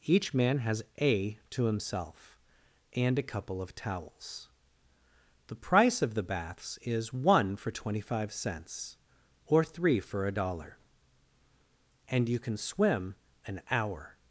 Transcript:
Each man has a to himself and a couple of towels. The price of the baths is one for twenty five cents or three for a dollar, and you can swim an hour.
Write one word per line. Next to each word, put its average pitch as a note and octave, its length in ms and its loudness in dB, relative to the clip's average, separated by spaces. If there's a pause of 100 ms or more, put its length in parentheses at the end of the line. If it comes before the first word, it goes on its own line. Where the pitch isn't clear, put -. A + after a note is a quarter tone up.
Each G3 300 2
man C3 260 4
has A2+ 240 -2 (160)
a G#2+ 380 2 (140)
to B2 140 0
himself G#2 760 -4 (540)
and B2+ 260 2
a - 40 -4
couple G2 380 -6
of F#2 140 -8
towels. - 760 -8 (960)
The - 80 -10
price A#3 460 4
of A2+ 140 0
the G#2+ 80 0
baths E2+ 580 -6
is A2+ 320 -2
one B2+ 420 4
for - 160 -6
twenty G#2+ 380 -4
five A2 240 -2
cents - 640 -8 (480)
or D#3+ 180 4
three D#3+ 360 2
for G2 260 -4
a G2 80 0
dollar, F#2 460 -4 (1300)
and B2 180 2
you A#2+ 120 0
can A2 180 -4
swim G#2+ 580 0 (300)
an F#2+ 240 -8
hour. G#2 480 -2 (140)